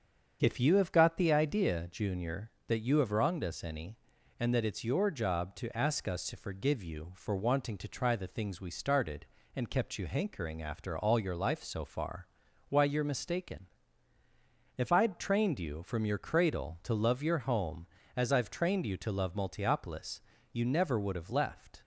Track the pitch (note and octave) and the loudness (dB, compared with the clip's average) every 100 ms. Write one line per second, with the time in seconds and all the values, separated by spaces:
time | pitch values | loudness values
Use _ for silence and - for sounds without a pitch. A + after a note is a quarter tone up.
0 | _ _ _ _ A#2 - B2+ G3 F#3 E3 | _ _ _ _ 0 4 4 6 6 6
1 | E3 - E3+ D3+ D#3 G#3 D#3 E2+ E2+ - | 6 6 4 4 4 2 2 0 -2 -2
2 | G#2 F2+ E2+ E2+ A2 _ - A2+ A2+ D3 | -2 0 -2 -4 -8 _ -2 -2 2 2
3 | A2+ G#2 B2+ F3 F#2 - E2+ D#2 E2+ A2 | 4 2 2 0 -4 -4 -6 -6 -8 -12
4 | _ _ _ _ A#2+ A#2+ A2 - A2+ D3 | _ _ _ _ 2 2 2 -2 -2 2
5 | G#3 C3+ G#2 F2 F2+ - A#2 A2+ C#3 D3 | 0 0 0 2 -2 -6 -6 -2 -2 -2
6 | - F2+ - - G#2 G2 C3 C3+ F2 D#2 | -4 -4 -6 -8 -8 -2 0 0 -4 -6
7 | E2 F#2 - F#2+ A2 C3+ B2+ G2+ - - | -8 -10 -4 0 2 0 -2 -8 -8 -2
8 | B2 A2+ F#2+ - G#2 F2+ F#2 - - C#3+ | 0 0 -2 -4 -4 -4 -8 -6 0 2
9 | F2+ D2 - - _ - A#2 C3+ - - | 0 -6 -12 -20 _ -6 -2 -2 -2 -6
10 | F2 A#2 G3+ - E2 D#2+ D#2 - F#2+ E2+ | -2 -2 -4 -4 -6 -4 -6 -6 -6 -2
11 | G#2+ A#2 F#2+ E2+ G2+ D#3+ - - D#2 - | 2 2 2 -2 -2 -2 -6 -8 -6 -6
12 | D2+ F2+ - _ _ _ _ C#3+ C#3+ D3 | -6 -6 -14 _ _ _ _ 2 4 0
13 | D3 C3+ - F3+ - D#2 F#2 _ _ _ | -2 -4 -4 -6 -6 -14 -14 _ _ _
14 | _ _ _ _ _ _ _ - B2 F3 | _ _ _ _ _ _ _ -4 4 4
15 | A3 F3+ - G3+ G#3+ A2 D#2 D2+ E2+ A2 | 4 -2 0 2 2 0 -4 -6 -4 0
16 | G#2+ G#2 - D#3+ F3 D#2 C#2 E2 - A2 | 0 -2 0 2 2 0 -6 -8 -2 2
17 | A2+ B2+ D3+ E3 C3+ A#2 E2+ D#2+ E2+ - | 2 2 0 -2 0 0 0 -6 -14 -20
18 | _ - B2 C3 A#2 - E3+ G3 B2+ F#2+ | _ -4 2 2 0 -2 0 0 0 -2
19 | - G2 F#2+ F#2 F#2+ - G2+ D3 G2 D#2 | -2 0 0 0 -4 -2 0 0 -2 -8
20 | - - - - _ A#2 A#2 D3+ F3 A#2 | -10 -14 -16 -20 _ -4 0 0 2 0
21 | G2+ F2 E2+ B2+ C#3 - - - | 0 -2 -2 -2 -2 -6 -20 -20